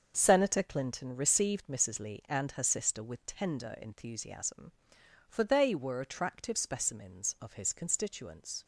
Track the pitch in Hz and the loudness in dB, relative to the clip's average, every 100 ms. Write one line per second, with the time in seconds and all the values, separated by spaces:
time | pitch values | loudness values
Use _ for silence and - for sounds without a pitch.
0 | _ - - 190 196 - - 147 131 - | _ 2 8 8 8 2 0 -2 -4 -6
1 | 127 123 139 - 202 202 - 131 - 107 | -8 0 2 4 2 0 -6 -2 -2 -2
2 | 107 101 - 143 139 - 127 - - - | -8 -10 -4 -2 -2 -2 0 0 -2 -4
3 | 113 120 - - 190 139 117 - 110 101 | -8 -8 -10 -4 -2 -2 -6 -10 -12 -10
4 | 117 113 107 98 - - - _ _ - | -10 -8 -8 -6 -8 -8 -20 _ _ -20
5 | - - _ - 214 277 277 170 131 127 | -20 -20 _ -2 4 6 6 4 -2 -4
6 | 135 - 180 - - 220 - 131 - 107 | -6 -2 -4 -2 -4 -2 -2 -2 -2 -4
7 | 98 92 98 - 110 - 98 - 170 - | -14 -6 -6 -6 -12 -4 -4 -4 -6 -4
8 | 214 - 101 80 - - | -4 -6 -12 -14 -12 -12